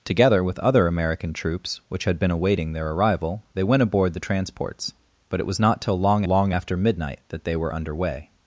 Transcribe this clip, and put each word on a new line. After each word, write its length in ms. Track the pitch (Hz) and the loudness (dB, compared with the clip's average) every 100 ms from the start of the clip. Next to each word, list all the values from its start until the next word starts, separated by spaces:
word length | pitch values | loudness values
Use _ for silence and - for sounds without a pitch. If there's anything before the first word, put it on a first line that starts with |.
Together 400 | - 92 127 101 | -2 4 6 6
with 160 | 92 69 | 2 0
other 280 | 101 131 85 | 2 4 4
American 460 | 85 82 80 85 | 2 0 -2 -6
troops 460 | 80 82 85 - - _ | -4 -4 -4 -6 -12 _
which 160 | - | -4
had 120 | - 85 | -2 0
been 140 | 92 | 0
awaiting 420 | 85 92 95 80 | 2 0 0 -2
their 160 | 80 78 | -4 -4
arrival, 540 | 80 107 90 80 104 _ | 0 0 2 -2 -6 _
they 100 | 95 | -4
went 200 | 98 135 | 0 2
aboard 300 | 113 101 92 | 2 2 2
the 60 | 85 | -2
transports, 720 | - 98 92 - - - - _ _ _ _ | -4 -4 -4 -6 -8 -8 -14 _ _ _ _
but 100 | 90 | -4
it 60 | |
was 140 | 85 95 | -4 2
not 220 | 110 - | 2 2
till 180 | - 92 | -2 0
long 260 | 98 104 92 | 2 2 2
long 280 | 92 98 | 2 2
after 240 | 90 - 90 | -2 -2 0
midnight 440 | 107 85 76 - _ | 0 0 -6 -8 _
that 140 | 82 | -8
they 120 | 87 82 | -4 -2
were 180 | 80 | -2
under 200 | 82 76 | -4 -6
way. 360 | 78 90 71 76 _ | -4 -4 -6 -12 _